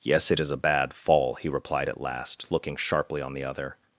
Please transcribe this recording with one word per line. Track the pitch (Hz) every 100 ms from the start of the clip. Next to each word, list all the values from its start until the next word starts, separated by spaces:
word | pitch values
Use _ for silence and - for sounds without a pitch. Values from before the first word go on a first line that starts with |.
"Yes | - 76 -
it | 76
is | 76
a | 67
bad | 78 71 67
fall," | - - 76 64
he | 60 82
replied | 71 - 71 69
at | -
last, | 67 64 - - -
looking | 82 -
sharply | 71 - 78 - 76
on | 67
the | 67
other. | 67 67 67 - _